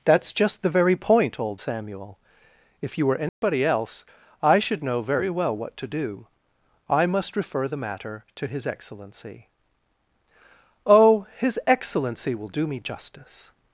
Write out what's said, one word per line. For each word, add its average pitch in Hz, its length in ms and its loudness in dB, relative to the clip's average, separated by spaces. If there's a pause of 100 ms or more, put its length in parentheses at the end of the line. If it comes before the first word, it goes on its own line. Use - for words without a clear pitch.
"That's - 300 2
just - 300 0
the 185 60 2
very 180 260 4
point, 185 440 2
old 107 220 -6
Samuel; 104 580 -8 (640)
if - 180 -8
you 151 80 0
were 131 120 2
anybody 151 480 -2
else, 117 400 -2 (360)
I 156 160 6
should 202 240 -2
know 123 200 -2
very 143 280 -2
well 165 280 -2
what 120 180 -8
to 131 120 -10
do. 113 380 -8 (640)
I 151 160 4
must 180 300 -2
refer 139 320 -2
the 143 160 -6
matter 107 400 -10 (120)
to 143 120 -6
his 127 180 -8
Excellency." 101 840 -12 (1400)
"Oh, 214 400 8 (100)
his 247 320 -2
Excellency 135 680 0
will 107 140 -8
do 151 180 -4
me 139 140 -6
justice." - 720 -12 (220)